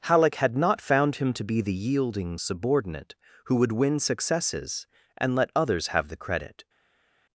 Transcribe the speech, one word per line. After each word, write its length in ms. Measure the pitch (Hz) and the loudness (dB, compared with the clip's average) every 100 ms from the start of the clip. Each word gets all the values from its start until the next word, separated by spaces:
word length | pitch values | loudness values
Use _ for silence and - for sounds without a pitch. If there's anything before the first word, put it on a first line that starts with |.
Halleck 300 | - 170 160 | 4 6 6
had 220 | - 131 120 | 4 0 2
not 240 | 175 - | 2 0
found 360 | - 135 147 135 | 2 4 4 2
him 140 | 135 | -2
to 100 | 120 | -2
be 180 | 104 113 | -2 0
the 120 | 101 | 0
yielding 680 | 95 110 139 127 101 87 85 | -2 0 0 0 -2 -4 -6
subordinate 800 | - 90 117 143 98 76 - - _ - - | -6 -4 0 0 0 -10 -12 -20 _ -20 -2
who 100 | 127 | 2
would 160 | 120 | 2
win 280 | 110 139 147 | 2 2 0
successes 840 | - 120 - 165 - 76 65 - - _ _ - | -2 -4 -2 -2 -2 -6 -8 -12 -14 _ _ -4
and 180 | 131 127 | -2 0
let 140 | 127 | 0
others 340 | - 151 87 - | -2 -2 0 0
have 200 | 82 73 | -2 -2
the 80 | 78 | -12
credit. 480 | - 85 69 - - _ _ _ _ _ _ | -6 -6 -6 -20 -20 _ _ _ _ _ _